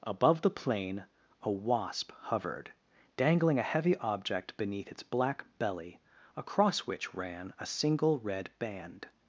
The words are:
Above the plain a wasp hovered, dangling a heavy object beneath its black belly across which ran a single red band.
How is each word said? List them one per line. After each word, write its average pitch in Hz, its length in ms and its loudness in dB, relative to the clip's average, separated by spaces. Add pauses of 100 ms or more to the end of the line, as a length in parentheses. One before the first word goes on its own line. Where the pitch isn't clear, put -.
Above 131 380 4
the 202 80 4
plain 98 560 -2 (380)
a 110 80 0
wasp 104 600 -2 (120)
hovered, 87 480 -4 (460)
dangling 160 420 4
a 113 40 0
heavy 160 340 2
object 101 600 -4
beneath 101 320 -4
its - 160 -14
black 127 400 0 (140)
belly 90 420 -4 (380)
across - 420 2
which - 340 -6
ran 92 460 -8
a - 60 -8
single 151 540 2
red 98 300 -4 (100)
band. 95 480 -10 (220)